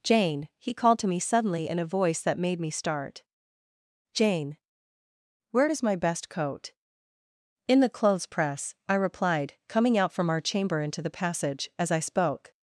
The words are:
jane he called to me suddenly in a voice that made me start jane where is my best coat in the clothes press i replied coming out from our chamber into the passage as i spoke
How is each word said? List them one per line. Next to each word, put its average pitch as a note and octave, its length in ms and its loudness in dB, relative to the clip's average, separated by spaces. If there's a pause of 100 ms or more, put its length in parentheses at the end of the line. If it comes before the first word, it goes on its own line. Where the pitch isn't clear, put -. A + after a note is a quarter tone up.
jane E3 540 0
he - 160 -8
called A#3 260 4
to G#3+ 80 -2
me F3+ 120 -2
suddenly F3+ 500 0
in E3+ 100 -2
a E3+ 80 -2
voice F3 360 0
that E3 160 0
made F3 220 -2
me D#3+ 100 -4
start - 540 -6 (880)
jane D#3+ 440 0 (960)
where C4+ 160 4
is D#4 140 -2
my G#3 140 2
best E3+ 320 -2
coat - 440 -6 (960)
in C4 120 6
the B3+ 100 4
clothes G3 360 2
press C#3+ 480 -4 (140)
i G3 60 2
replied F3 600 0 (140)
coming A3+ 300 2
out F#3+ 140 2
from E3+ 180 0
our D#3+ 100 0
chamber F#3 400 -2
into D3+ 220 -4
the D#3 80 -4
passage D#3+ 680 -4
as F3 140 0
i D#3+ 80 2
spoke - 540 -2 (140)